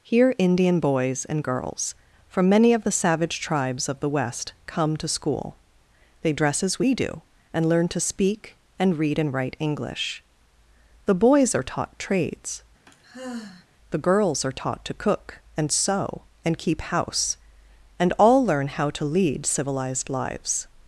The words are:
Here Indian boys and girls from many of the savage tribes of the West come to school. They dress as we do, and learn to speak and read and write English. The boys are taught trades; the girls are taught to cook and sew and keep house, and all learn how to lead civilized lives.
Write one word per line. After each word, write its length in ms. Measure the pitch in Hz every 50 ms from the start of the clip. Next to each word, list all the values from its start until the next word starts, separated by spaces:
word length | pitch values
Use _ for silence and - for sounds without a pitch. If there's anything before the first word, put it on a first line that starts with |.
| _
Here 320 | - 233 233 254 262 247
Indian 420 | - 185 180 180 180 185 180 180 170
boys 460 | 147 143 135 131 127 131 131 127 -
and 180 | - 147 151 143
girls 520 | 131 127 127 - - - - - - - _ _ _ _ _ _
from 220 | _ - 196 180 185
many 240 | 202 214 233 233 233
of 100 | 226 -
the 80 | 214
savage 480 | - - - 175 165 156 170 165 - -
tribes 480 | - - 165 147 131 131 127 127 -
of 120 | - 135 139
the 100 | - 147
West 440 | 143 147 123 117 - - - - - _ -
come 320 | - - 175 156 151 156
to 100 | 151 -
school. 500 | 156 - - - 156 127 - - - - _ _ _ _ _ _ _ _ _ _ _ _ _
They 120 | - 165 147
dress 300 | - 156 147 143 - 196
as 180 | 190 - -
we 140 | - 262 262
do, 280 | - - - - 160 _ _ _ _ _ _
and 160 | - 165 165
learn 200 | 160 165 170 170 175
to 100 | - 170
speak 560 | - - - - 202 190 214 220 - - - _ _ _ _ -
and 200 | 185 190 170 147
read 180 | 156 147 147
and 160 | 156 156 147 131
write 240 | 131 131 127 - _
English. 640 | 156 151 147 139 123 - - - - - - - _ _ _ _ _ _ _ _ _ _ _ _ _ _ - - _
The 100 | - 196
boys 400 | 175 220 247 285 285 269 220 -
are 80 | - 131
taught 360 | - - - - - - _
trades; 640 | - - 202 185 147 - - - - - - - - _ _ _ _ - - _ _ - - 247 262 254 240 233 214 196 180 180 _ _ _ _ _ _
the 80 | - 156
girls 460 | - 175 185 208 214 180 139 - -
are 80 | 135
taught 320 | 131 - - 131 113 - -
to 80 | -
cook 480 | - - - 214 190 - - - - - _ - -
and 140 | - 156 147
sew 520 | - - - - 196 196 139 - - - - _ _ _ _
and 140 | 165 165 -
keep 220 | - 180 160 -
house, 560 | - - 180 165 - - - - - - - - - - - - - - - _ - - _ -
and 140 | 180 180 - -
all 260 | 202 226 254 269 262
learn 220 | 202 156 143 139
how 240 | 143 - - 147 147
to 140 | - - 156
lead 400 | 143 151 190 196 151 - - 139
civilized 640 | - - - 135 139 135 135 131 131 131 - - -
lives. 600 | 135 131 127 - - - - - - - - - _ - -